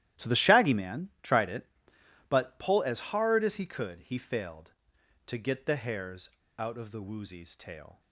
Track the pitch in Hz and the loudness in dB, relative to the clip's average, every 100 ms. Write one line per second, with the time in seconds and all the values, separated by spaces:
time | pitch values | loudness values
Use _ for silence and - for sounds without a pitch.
0 | _ - 113 120 - 226 185 110 92 123 | _ -10 0 4 8 8 8 2 -2 -8
1 | 190 _ - 123 92 113 - _ _ _ | -8 _ 2 4 4 -6 -12 _ _ _
2 | _ _ _ 135 127 _ - 202 135 117 | _ _ _ 2 2 _ 2 2 2 -4
3 | - 208 226 226 214 - 180 - 104 85 | -4 -2 2 2 2 -4 -8 -6 -8 -8
4 | 78 127 - 117 90 80 82 _ _ _ | -8 -8 -4 -4 -4 -12 -20 _ _ _
5 | _ _ - 120 104 131 - 147 120 107 | _ _ -10 -6 -4 -2 -2 -4 -4 -6
6 | 92 92 - _ _ - 113 117 110 110 | -8 -12 -16 _ _ -8 -8 -8 -10 -10
7 | 98 107 101 90 85 - - 80 71 - | -8 -10 -10 -14 -16 -16 -14 -14 -16 -20
8 | _ | _